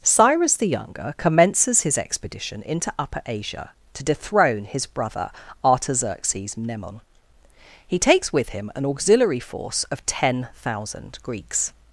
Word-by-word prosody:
Cyrus 295 +9 +6
the 225 - -1
Younger 145 -5 -6
commences 175 - +5
his 155 -4 +1
expedition 105 - -6
into 165 +3 -4
Upper 145 -1 -6
Asia 105 -3 -8 0.2
to 140 - -11
dethrone 150 - +2
his 130 +5 -5
brother - - -6 0.4
Artaxerxes 125 -6 0
Mnemon. 110 -2 -9 0.8
He 180 - -2
takes 335 - +5
with - - 0
him 105 +1 -10
an 135 - -4
auxiliary 140 - +3
force - - -4
of - - -9
ten 125 -1 0
thousand 105 -3 -8
Greeks. - - -3
140 Hz, 130 wpm, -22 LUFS, 115-180 Hz, 0.8 s, Cyrus